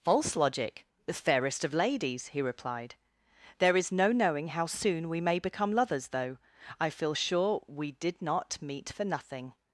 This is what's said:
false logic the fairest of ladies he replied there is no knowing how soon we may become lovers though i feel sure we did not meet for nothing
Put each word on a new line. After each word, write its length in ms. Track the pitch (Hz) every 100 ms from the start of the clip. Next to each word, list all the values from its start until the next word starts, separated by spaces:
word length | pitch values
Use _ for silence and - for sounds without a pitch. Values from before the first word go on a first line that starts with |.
false 320 | - 233 -
logic 520 | - 143 131 113 - _ _
the 80 | -
fairest 500 | - - 135 135 -
of 120 | 151
ladies 540 | 151 214 277 139 127 -
he 120 | 143
replied 540 | 131 - 127 120 120 - _ _ _ _ - -
there 180 | 180 180
is 140 | 180
no 200 | 185 196
knowing 360 | 240 190 147 160
how 180 | 165
soon 440 | 165 - 214 165 165
we 120 | 165
may 160 | 170 175
become 340 | 185 - 208
lovers 360 | 220 247 139 -
though 300 | 131 127 131 _ _ - -
i 100 | 160
feel 240 | - 156
sure 540 | 151 - 175 196 208 -
we 240 | 143 147
did 300 | 135 170 175
not 400 | 165 170 - -
meet 320 | 147 139 -
for 100 | -
nothing 500 | 202 151 - 131 127 _ _